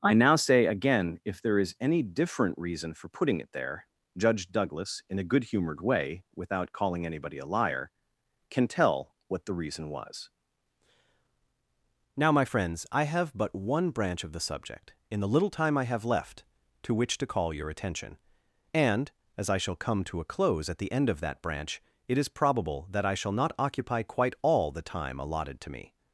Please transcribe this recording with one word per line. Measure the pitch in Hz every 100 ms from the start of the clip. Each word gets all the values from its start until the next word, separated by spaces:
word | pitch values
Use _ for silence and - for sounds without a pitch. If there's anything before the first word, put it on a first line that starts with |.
I | 104
now | 110 127
say | 156 - 127
again, | 92 101 135 120 87 85
if | - 87
there | 117 101
is | 92 -
any | 131 165
different | 110 87 170 - 101 -
reason | 87 80 80
for | 78 -
putting | - 156 87
it | -
there, | 67 64 76 - _ _ 90
Judge | 113 110 90
Douglas, | 107 92 76 95 - _
in | 95
a |
good | 90 135
humored | 120 107 82 76
way, | 98 113 69 90 _
without | - 90 95 90
calling | - 101 87
anybody | 85 78 76 69
a |
liar, | 69 104 98 65 67 _ _ _ _ _ _
can | - 123
tell | - 139 69 67 _ _
what | 92
the | -
reason | 87 78 78 76
was. | 71 - - - _ _ _ _ _ _ _ _ _ _ _ _ _ _ _ _ _ _ -
Now, | 156
my | 147
friends, | 131 117 87 85 -
I | 139
have | 147 170 170
but | 101 104
one | 95 98 151 180
branch | 120 95 90
of | 82
the | 82
subject, | - 73 - - - _ _
in | 104
the | 101
little | 135 196
time | - 156 143
I |
have | 123 120 117
left, | 107 - - _ _ _ _
to | -
which | 113 120 -
to | 135
call | 101 82
your | 76 76
attention; | 76 98 80 - - _ _ _ _ _
and, | 160 135 104 139 _ _ -
as | 104
I | 95
shall | - 87
come | - 104 90
to | 85
a |
close | 80 - 190 85 76
at | 82
the | 101
end | 127 135
of | 78
that | 78 69
branch, | 85 73 78 - _ _ -
it | 127
is | 139
probable | - 143 127 80 71 90
that | 101 98
I |
shall | 98 104
not | 104 156 -
occupy | 139 - - 120
quite | 113 - 127 -
all | 151 147 78
the | 73
time | - 90 69 67
allotted | 71 80 69 65
to | 78
me. | 62 50 _ _